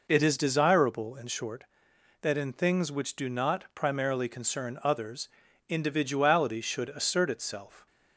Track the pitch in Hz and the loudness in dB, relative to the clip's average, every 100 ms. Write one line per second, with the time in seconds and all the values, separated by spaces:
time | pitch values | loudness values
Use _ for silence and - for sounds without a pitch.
0 | - 151 156 139 143 131 151 185 131 113 | 4 4 4 2 2 4 6 6 4 0
1 | 110 131 120 - 117 117 - _ _ _ | -10 -10 -10 -8 -8 -10 -16 _ _ _
2 | _ _ 156 143 139 131 175 180 156 143 | _ _ -2 0 -2 0 0 2 0 -4
3 | 131 - 131 123 135 185 - - 147 139 | -6 -6 -4 -2 0 -2 -6 -2 -2 0
4 | 135 131 120 127 117 143 123 131 143 143 | -2 -2 -4 -4 -6 -4 -8 -2 0 0
5 | 110 123 - _ _ _ _ 165 151 147 | -4 -10 -14 _ _ _ _ -2 0 0
6 | 135 139 143 165 131 113 - - 123 147 | 0 2 4 6 2 -4 -6 -6 -6 -4
7 | - 180 175 117 - 101 98 - _ _ | -2 0 0 -2 -8 -10 -14 -20 _ _
8 | _ | _